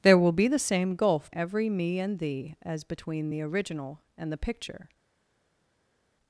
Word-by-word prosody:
There 190 -1 +12
will 175 -1 +6
be 195 +7 +5
the 295 +3 +3
same 185 -6 +2
gulf 170 -6 +2
every 205 +6 -1
me 180 -2 -1
and 195 0 -3
thee 150 0 -5
as 160 -2 -6
between 155 -2 -6
the 155 0 -4
original 155 -4 -4 0.2
and 160 -2 -6
the 155 - -5
picture. 235 +3 -8
170 Hz, 160 wpm, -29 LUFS, 155-195 Hz, 0.2 s, There